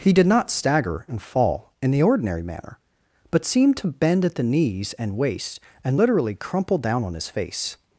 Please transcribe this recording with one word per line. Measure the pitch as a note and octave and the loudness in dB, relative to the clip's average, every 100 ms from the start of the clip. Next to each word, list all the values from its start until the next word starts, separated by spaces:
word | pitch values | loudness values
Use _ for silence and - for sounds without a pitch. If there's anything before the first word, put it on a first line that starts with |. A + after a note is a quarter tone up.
He | F#3+ | 6
did | F#3 | 6
not | F#3 A3+ - | 6 2 0
stagger | - C3+ D3+ G#2 D#2+ - | -4 0 0 0 -6 -6
and | A#2 | -10
fall | - C3 A2 C#2 _ _ | -4 0 2 0 _ _
in | C3 | 0
the | C#3 | 2
ordinary | E3+ B3+ A2 E2 | 2 2 -2 -4
manner, | E2+ E2 - - _ _ _ _ _ | -6 -10 -14 -20 _ _ _ _ _
but | E3 | -2
seemed | - B3+ C#4 C4+ | 0 4 4 2
to | F3+ | -4
bend | - D#3+ F#3 | 0 2 2
at | F3+ | 0
the | - | 0
knees | A#2 D3 C#3+ F#2+ G2+ | 0 2 0 -2 -8
and | - A2 | -6 -6
waist | G2+ C3+ F2+ - - - _ | -2 -2 -2 -10 -14 -20 _
and | C3 C#3 | -2 2
literally | A#3+ G#3+ A2+ | 2 2 0
crumple | G2+ - F#3 F#3 F3+ | -4 -6 -4 -2 -2
down | A2+ B2 | 0 -2
on | G2 | -2
his | E2 - | -6 -6
face. | - E2 - - - _ | -6 -6 -8 -10 -12 _